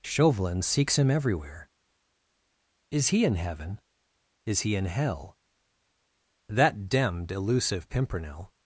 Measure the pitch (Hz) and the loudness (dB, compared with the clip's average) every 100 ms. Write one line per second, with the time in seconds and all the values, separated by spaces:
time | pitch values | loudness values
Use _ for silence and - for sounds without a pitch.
0 | - - 160 107 92 90 - - 143 - | -4 4 4 4 0 0 0 2 2 4
1 | 135 151 135 87 71 - - _ _ _ | 4 4 2 0 -4 -16 -18 _ _ _
2 | _ _ _ _ _ _ _ _ _ 151 | _ _ _ _ _ _ _ _ _ -2
3 | 139 202 208 90 87 78 80 104 _ _ | 2 2 2 0 -2 -6 -10 -12 _ _
4 | _ _ _ _ - 104 107 101 95 90 | _ _ _ _ -4 -2 0 -2 -2 -2
5 | 143 85 - _ _ _ _ _ _ _ | -2 -4 -10 _ _ _ _ _ _ _
6 | _ _ _ _ - 107 147 107 95 131 | _ _ _ _ -6 2 2 2 -2 0
7 | 123 87 85 95 98 123 - 92 - 123 | 0 -2 -6 -4 0 0 0 -4 -4 -4
8 | 131 90 78 73 95 _ | -2 -4 -8 -12 -16 _